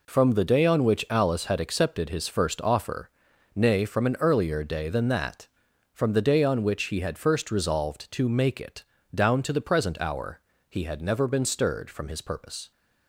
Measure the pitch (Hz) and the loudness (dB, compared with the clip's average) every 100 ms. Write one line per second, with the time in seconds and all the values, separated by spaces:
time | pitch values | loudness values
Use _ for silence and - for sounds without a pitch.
0 | - 135 131 104 90 131 165 165 120 104 | 0 4 4 4 4 4 4 4 4 2
1 | - 113 95 85 - 90 82 - 160 - | 0 2 2 0 -2 -4 -2 0 0 0
2 | 80 90 - - 82 - 107 117 - - | -4 -4 -4 -2 -2 -2 0 0 -2 -10
3 | - _ _ _ _ 98 117 98 104 110 | -12 _ _ _ _ 0 2 2 0 0
4 | 123 127 160 135 82 76 78 78 78 110 | -2 0 2 2 2 -2 -4 -4 -2 0
5 | 120 117 65 - - _ _ _ _ - | 0 -2 -4 -10 -20 _ _ _ _ -2
6 | 117 107 110 147 139 131 104 101 - 98 | 0 2 4 4 4 2 0 -2 -4 -4
7 | 90 82 156 156 - 104 82 78 76 - | -4 -2 0 0 0 -2 0 -2 -2 -8
8 | - - 127 117 135 - - - _ _ | -10 -2 0 2 0 -2 -14 -16 _ _
9 | _ 98 104 127 131 143 - 165 98 78 | _ 2 2 2 0 -4 0 0 0 -4
10 | 78 69 57 - _ _ _ - 80 76 | -4 -4 -8 -12 _ _ _ -6 -6 -4
11 | 85 110 131 135 127 - 107 53 - - | -4 -2 0 0 -2 0 -2 -2 -10 -12
12 | 73 80 - 80 - - - _ _ _ | -10 -10 -8 -10 -8 -14 -16 _ _ _